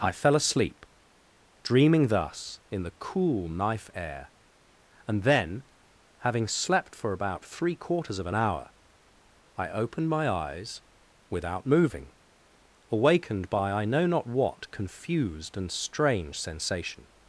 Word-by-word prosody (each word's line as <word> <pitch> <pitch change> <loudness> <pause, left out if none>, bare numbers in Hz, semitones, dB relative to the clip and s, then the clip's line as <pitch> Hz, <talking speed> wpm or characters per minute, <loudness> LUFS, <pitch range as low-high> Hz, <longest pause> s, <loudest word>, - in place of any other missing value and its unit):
I - - +3
fell 145 0 +4
asleep, 150 - +2 0.7
dreaming 145 +4 +6
thus 105 -5 -2
in 100 - -3
the 85 -2 -8
cool 170 - -1
knife 100 +6 -2
air, - - -9 0.8
and 105 -2 -1
then, 125 - +3 0.6
having 120 -2 0
slept - - +1
for - - -3
about - - -4
three 170 0 -2
quarters 160 - -3
of 95 - -5
an 90 - -3
hour, 110 -3 0 0.9
I - - -2
opened 120 +9 -2
my 155 -1 +1
eyes 90 - -4 0.5
without 90 +1 -5
moving, 155 +3 +3 0.8
awakened 110 - +3
by 100 -1 +1
I 105 +1 0
know 145 +11 +3
not 165 -7 +1
what 125 +2 -1
confused 100 - -4
and 90 -2 -5
strange 110 - 0
sensation. - - -4
115 Hz, 130 wpm, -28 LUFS, 95-150 Hz, 0.9 s, dreaming